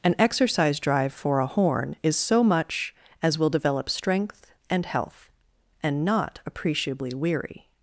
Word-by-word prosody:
An 175 -1 +4
exercise 220 - +3
drive 140 -2 +1
for 140 -1 0
a 130 - +1
horn 175 +6 0
is 155 0 +2
so 230 +8 +4
much 165 -8 +1 0.3
as 165 -1 +2
will 155 -1 +3
develop 145 -4 0
strength 195 +2 -2 0.2
and 180 -1 0
health - - -5 0.5
and 150 0 0
not 215 +3 0
appreciably 135 -6 -3
weary. 155 +3 -4
160 Hz, 145 wpm, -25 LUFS, 145-185 Hz, 0.5 s, An